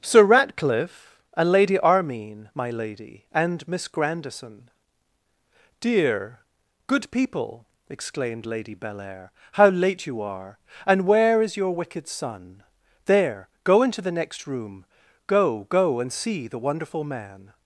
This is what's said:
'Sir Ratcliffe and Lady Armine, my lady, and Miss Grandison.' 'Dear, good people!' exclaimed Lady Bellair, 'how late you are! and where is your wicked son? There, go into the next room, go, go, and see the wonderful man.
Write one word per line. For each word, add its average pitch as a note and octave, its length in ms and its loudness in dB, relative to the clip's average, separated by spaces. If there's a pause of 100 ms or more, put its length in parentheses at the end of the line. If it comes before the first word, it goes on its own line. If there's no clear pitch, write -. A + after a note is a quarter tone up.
'Sir A3 200 8
Ratcliffe F3 880 2 (260)
and E3 140 2
Lady F#3+ 260 4
Armine, A#2 760 0
my B2 160 -6
lady, A2 600 -10
and E3+ 360 -2
Miss F3 200 -8
Grandison.' C#3 840 -6 (1080)
'Dear, B2+ 600 0 (480)
good C4+ 240 -2
people!' D#3+ 560 -4 (200)
exclaimed A#2 600 -8
Lady A2 260 -8
Bellair, G2 580 -14 (220)
'how G3+ 160 8
late F#3 380 0
you B2 120 -8
are! G2 380 -10 (300)
and F#3+ 180 2
where A3 360 4
is A3 140 -4
your F#3+ 200 -2
wicked E3+ 320 -8
son? G2 560 -12 (420)
There, D3 420 2 (160)
go G3+ 200 6
into A#3 180 -2
the F#3 100 -4
next E3 360 -6
room, G#2+ 380 -8 (420)
go, D3+ 420 2
go, F3 300 2
and B2 120 -4
see F3+ 360 -6
the B2+ 100 -10
wonderful D3+ 460 -6
man. G2+ 480 -12 (140)